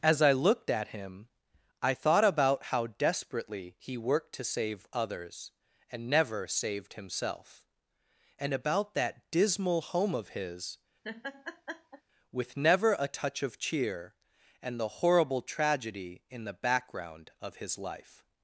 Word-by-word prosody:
As 155 -1 +6
I 145 -2 +9
looked 180 - +3
at 105 - 0
him, 100 +1 -11 0.5
I 130 - +3
thought 160 +10 +5
about 140 -9 +5
how 120 -2 0
desperately 100 -3 -2
he 130 -2 -8
worked 135 +7 0
to 130 - -7
save 110 -3 -3
others, 105 -7 -5 0.4
and 120 0 -7
never 145 -8 +3
saved 100 -1 -2
himself, 95 -4 -6 0.7
and 140 0 -2
about 200 +10 0
that - - -2
dismal 180 -1 +3
home 185 +3 0
of 110 - -5
his, 90 -1 -7 1.5
with 125 +2 -5
never 185 +9 +6
a 140 - +1
touch 140 0 -4
of 135 -4 -3
cheer, 125 - -2 0.5
and 120 -2 -6
the 110 - 0
horrible 160 -3 +4
tragedy 110 - -2
in 120 -3 -10
the 100 - -7
background 90 -11 -2
of - - -9
his - - -4
life. - - -10
130 Hz, 135 wpm, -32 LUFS, 105-155 Hz, 1.5 s, I